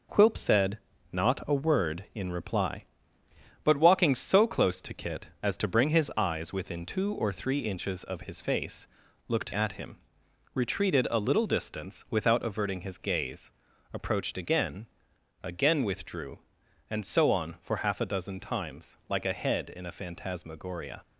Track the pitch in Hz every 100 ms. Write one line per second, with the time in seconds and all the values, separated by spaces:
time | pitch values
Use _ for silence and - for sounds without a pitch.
0 | _ - 180 - - 104 95 107 _ _
1 | _ 90 101 135 - 143 151 135 82 80
2 | 95 110 92 87 - 107 92 - - _
3 | _ _ _ - - _ - 143 165 185
4 | 160 131 - 190 226 - 98 - - -
5 | 87 80 - - 104 - 98 110 147 160
6 | 143 - 92 80 82 95 - 87 85 190
7 | 202 208 104 - 127 139 107 95 - 92
8 | - 90 - 85 - 123 69 - - _
9 | _ _ - 113 - 104 107 - - 110
10 | _ _ _ _ _ 135 123 - 202 143
11 | 123 113 107 165 214 98 - 80 78 -
12 | - 110 117 117 110 98 101 92 98 -
13 | 101 87 65 69 - _ _ _ _ 110
14 | - 104 - - 87 156 87 73 117 _
15 | _ _ _ _ 90 87 135 160 110 92
16 | - 87 69 67 _ _ _ _ _ 107
17 | 104 - 147 110 82 - - 107 107 -
18 | 104 98 90 95 - 113 80 69 - -
19 | _ 98 95 92 139 101 71 90 90 -
20 | 90 85 95 90 82 80 92 87 71 58
21 | _